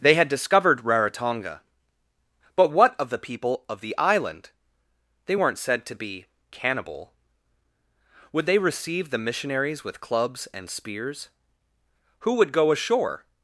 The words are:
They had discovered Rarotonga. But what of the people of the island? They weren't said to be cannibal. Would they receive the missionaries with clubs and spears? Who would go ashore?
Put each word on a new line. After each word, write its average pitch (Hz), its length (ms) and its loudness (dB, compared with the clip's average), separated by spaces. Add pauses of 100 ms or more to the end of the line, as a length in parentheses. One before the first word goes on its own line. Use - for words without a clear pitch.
They 147 140 8
had 165 120 4
discovered 165 540 2
Rarotonga. 113 760 0 (960)
But 175 160 6
what 208 280 6
of 127 120 -2
the 120 80 -4
people 123 500 -4
of 104 120 -8
the 110 180 -8
island? 143 500 -2 (760)
They 185 80 0
weren't 170 240 0
said 120 280 -2
to 123 80 -12
be 98 320 -12 (240)
cannibal. 87 640 -6 (1200)
Would 156 140 -2
they 185 120 4
receive 170 520 -2
the 123 80 -2
missionaries 135 680 -4
with 95 160 -10
clubs 120 540 -4
and 95 160 -14
spears? 113 580 -10 (920)
Who 240 160 0
would 185 160 4
go 156 200 4
ashore? 151 540 -2 (180)